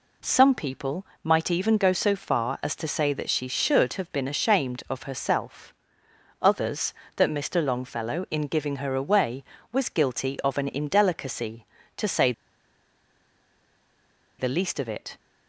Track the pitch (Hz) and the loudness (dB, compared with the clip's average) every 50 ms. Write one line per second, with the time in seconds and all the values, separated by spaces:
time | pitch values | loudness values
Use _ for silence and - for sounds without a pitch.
0 | _ _ _ _ - - - - 262 277 254 - - 135 131 _ - 135 147 180 | _ _ _ _ -8 -2 4 6 6 6 6 2 -2 -6 -6 _ -4 -2 -2 -4
1 | - _ - _ _ 160 160 160 - - 175 170 190 214 220 202 190 185 185 - | -8 _ -20 _ _ 2 2 2 4 0 -2 0 2 2 2 4 4 2 2 2
2 | - 208 202 185 - - 143 120 113 123 135 - - 151 - - - 151 - - | 2 0 0 0 0 0 0 0 0 -2 -4 -4 -4 -6 -4 -4 -6 -6 -2 0
3 | 151 147 143 131 - - - - 131 127 - - - - 294 220 135 123 - - | 0 0 0 -2 -4 -4 -4 -4 -4 -4 -4 -4 -2 2 4 4 2 2 0 -6
4 | 180 _ - 143 131 135 147 - - 226 214 180 139 123 123 - - - 135 127 | -6 _ -4 -4 -2 -2 -4 -2 2 2 2 2 2 -2 -6 -8 -6 -8 -8 -6
5 | - 143 131 - - - 170 127 107 117 - - - - _ _ _ _ _ _ | -6 -10 -8 -6 -2 0 0 0 0 -6 -16 -20 -20 -20 _ _ _ _ _ _
6 | _ _ _ _ _ _ _ _ - - - - 113 107 135 - - - - - | _ _ _ _ _ _ _ _ 4 4 4 4 -2 -2 -2 -4 -6 -8 -8 -12
7 | - - _ - 185 143 156 147 143 - - 180 156 135 123 123 127 - - 123 | -20 -20 _ 2 2 2 2 -2 -4 0 0 0 2 2 0 -2 -4 -6 -6 -4
8 | 113 113 131 170 185 _ - 156 151 139 - 156 139 147 143 123 143 139 131 131 | -4 -2 -4 -4 -4 _ -2 -2 -2 0 -2 -2 -2 -2 -4 -2 -2 -2 -2 -2
9 | 139 156 202 208 147 117 123 135 - - - - - _ - 262 254 - _ - | 0 2 2 2 2 0 -4 -8 -12 -16 -20 -20 -20 _ -2 -2 -2 0 _ 2
10 | 147 131 120 - - 135 139 - - 139 131 143 139 135 - - 151 143 - 202 | 2 2 2 -2 -4 -4 -4 0 -2 -2 0 0 -2 -2 -2 -2 -2 2 4 4
11 | 208 190 165 - - 135 - - 120 107 113 117 - _ _ _ - _ _ - | 4 4 2 -2 -8 -10 -6 -4 -6 -6 -6 -10 -18 _ _ _ -20 _ _ -4
12 | - 196 - - 143 127 120 _ _ _ _ _ _ _ _ _ _ _ _ _ | -4 -2 2 2 2 2 2 _ _ _ _ _ _ _ _ _ _ _ _ _
13 | _ _ _ _ _ _ _ _ _ _ _ _ _ _ _ _ _ _ _ _ | _ _ _ _ _ _ _ _ _ _ _ _ _ _ _ _ _ _ _ _
14 | _ _ _ _ _ _ _ _ 127 123 131 165 190 - - - 127 117 107 - | _ _ _ _ _ _ _ _ -4 -2 0 -2 -2 -2 -4 -6 -4 -4 -6 -8
15 | _ - - _ _ _ _ _ _ | _ -14 -16 _ _ _ _ _ _